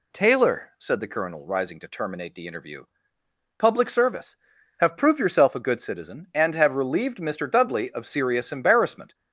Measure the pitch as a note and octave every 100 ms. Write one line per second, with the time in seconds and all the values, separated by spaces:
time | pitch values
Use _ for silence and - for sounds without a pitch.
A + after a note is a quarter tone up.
0 | _ - G#3 C4 G#3+ G2+ - _ - A#2+
1 | G#2 A2+ F2+ D#2+ D2 F#2+ F#2 E2 E2 -
2 | G#2 F2+ F2 F2 E2+ E2+ D#2 C#2+ - _
3 | _ _ _ _ _ _ A3+ A#3 A#3+ -
4 | B3 G3 - - _ _ _ _ E3+ E3
5 | D4 D4+ F#3+ E3+ C3+ C3 B2+ A#2+ - F2
6 | E2 A#2+ F3+ D3 D#3+ D#3+ D3+ C3+ C3 D#3+
7 | B3+ A3+ D#3 D3 C#3 A#3 B3+ A2 B2 A#2+
8 | - D3 B2+ A#2+ A#2+ C#3 E3 A#3 G3 -
9 | - _ _